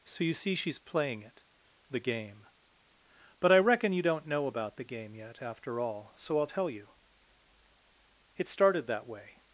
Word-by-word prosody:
So - - -2
you 165 0 +1
see 195 +2 +2
she's 165 -5 -2
playing 145 -10 -2
it 110 - -21 0.5
the - - -2
game. 110 -4 -5 0.9
But 180 +1 +7
I 190 - +11
reckon 225 0 +5
you 180 -1 0
don't 160 -2 +1
know 145 -1 0
about 115 -6 -5
the 130 - -8
game 115 -3 -11
yet, 110 +3 -15
after 120 0 -7
all; 110 -2 -5
so 155 -2 -1
I'll 150 - +1
tell 185 +3 -2
you. 105 -7 -12 1.5
It - - -3
started 195 -5 +4
that - - -4
way." - - -15
140 Hz, 175 wpm, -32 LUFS, 110-175 Hz, 1.5 s, I